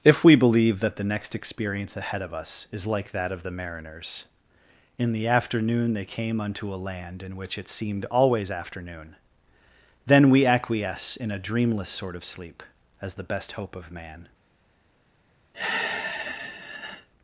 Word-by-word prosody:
If 150 -1 +8
we 165 -2 +13
believe 115 -6 +6
that 110 0 -1
the 100 - -6
next 105 +1 -3
experience 100 -2 -4
ahead - - -5
of - - -11
us - - -4
is 105 -1 -6
like 105 -2 -3
that 90 0 -3
of 90 -3 -8
the 95 - -7
mariners, 85 -3 -8 0.7
In 120 -1 0
the 110 0 -2
afternoon 120 -1 +1
they 100 -3 -5
came 115 +2 -4
unto 105 0 -6
a 95 -1 -8
land 90 -1 -9
In 95 0 -11
which 95 +1 -6
it 95 - -10
seemed 105 -3 -3
always 120 -5 +3
afternoon, 85 -3 -10 0.9
then 140 0 +9
we 135 0 +7
acquiesce 115 -6 +1
in 115 -5 -6
a 100 - -5
dreamless 110 -1 -1
sort 95 -3 -5
of 85 - -11
sleep 85 -4 -8 0.4
as 95 -1 -7
the 95 - -10
best 100 +2 -4
hope 100 -4 -10
of 90 -2 -14
man. 85 0 -15
100 Hz, 155 wpm, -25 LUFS, 90-115 Hz, 0.9 s, we